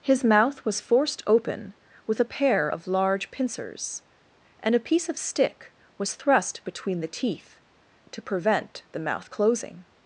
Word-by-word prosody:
His 270 -1 +3
mouth 230 +4 +5
was 210 -2 -1
forced 275 +5 +2
open 220 -2 +1 0.3
with 220 +1 -1
a 245 - +5
pair 255 - +2
of 165 +3 -5
large 190 +1 +1
pincers, 255 -2 -5 0.6
and 220 +2 0
a 240 - +5
piece 330 +7 0
of 315 - -4
stick - - -1 0.2
was 200 -1 -3
thrust 265 -9 +2
between 185 0 -5
the 160 - -5
teeth 245 +10 -5 0.5
to - - -11
prevent 205 +1 -1
the - - -6
mouth 155 -2 -5
closing. 210 -4 0
220 Hz, 155 wpm, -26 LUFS, 190-255 Hz, 0.6 s, mouth